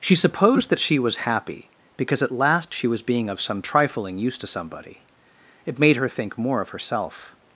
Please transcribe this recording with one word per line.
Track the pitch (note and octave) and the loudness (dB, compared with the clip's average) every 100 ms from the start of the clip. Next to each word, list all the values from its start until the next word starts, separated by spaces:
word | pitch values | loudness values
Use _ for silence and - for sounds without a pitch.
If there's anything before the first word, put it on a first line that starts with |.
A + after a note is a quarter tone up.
She | - | 4
supposed | F3+ F#3 - G3+ C4+ - | 4 4 4 4 4 2
that | - | -2
she | - D3 | 2 2
was | A#2+ - - | 2 -2 -2
happy | A2+ - D2+ - _ _ | -2 -2 -14 -16 _ _
because | - C3 C#3 | -6 -2 0
at | C3 | 0
last | B2 C#3 E3 - | 2 2 2 -2
she | - A#2+ | -4 -2
was | A2+ | -2
being | - A#2+ G#2+ | 0 0 0
of | G2 | -4
some | - G2+ | -4 -6
trifling | - D3 D3 - G2 F#2 | 0 2 2 -2 -6 -2
use | A#2+ - | -4 -4
to | G2+ | -8
somebody; | F#2+ E2 D2+ - - _ _ _ _ _ _ | -8 -8 -12 -16 -20 _ _ _ _ _ _
it | - B2+ | -10 4
made | D3+ B2+ | 4 4
her | C3 | 0
think | - G#2 - | -4 -6 -4
more | A#2+ B2 | -2 -2
of | F#2 | -2
herself. | F#2 - A2 F2 - - _ _ | -8 -4 -4 -4 -10 -20 _ _